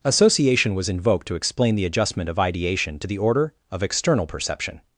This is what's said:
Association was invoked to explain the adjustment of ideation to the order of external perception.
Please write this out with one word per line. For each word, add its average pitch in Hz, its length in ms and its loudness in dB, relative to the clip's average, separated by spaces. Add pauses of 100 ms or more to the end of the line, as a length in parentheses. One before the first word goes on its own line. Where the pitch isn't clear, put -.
Association 135 680 4
was 95 160 -2
invoked 90 380 0
to 90 80 -4
explain 113 400 0
the 101 100 0
adjustment 90 420 -2
of 82 120 -2
ideation 87 580 -2
to 85 100 -10
the 95 140 -6
order 117 340 0 (160)
of 95 140 -4
external 101 440 0
perception. - 520 -8 (200)